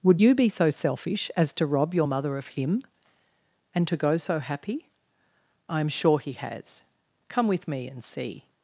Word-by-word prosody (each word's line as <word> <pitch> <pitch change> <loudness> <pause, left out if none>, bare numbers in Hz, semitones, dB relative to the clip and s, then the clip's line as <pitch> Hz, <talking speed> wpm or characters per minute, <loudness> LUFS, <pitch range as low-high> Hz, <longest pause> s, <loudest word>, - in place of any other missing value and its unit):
Would 185 +1 +7
you 245 +5 +9
be 260 -4 +5
so 175 -6 +3
selfish 185 +6 -2
as 165 -5 +3
to 160 - +1
rob 150 +4 +1
your 160 -3 +4
mother 140 0 -1
of 140 - -9
him? 165 - -1 0.9
And 175 -1 +2
to 170 - 0
go 150 +1 +2
so 160 0 -2
happy. 150 - -6 0.8
I 160 -2 -1
am 150 - 0
sure 150 +1 +4
he 140 0 -8
has. - - -10 0.5
Come 245 -2 +2
with 185 -4 0
me 130 -5 -5
and 130 -3 -14
see." - - -8
155 Hz, 190 wpm, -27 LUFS, 140-180 Hz, 0.9 s, you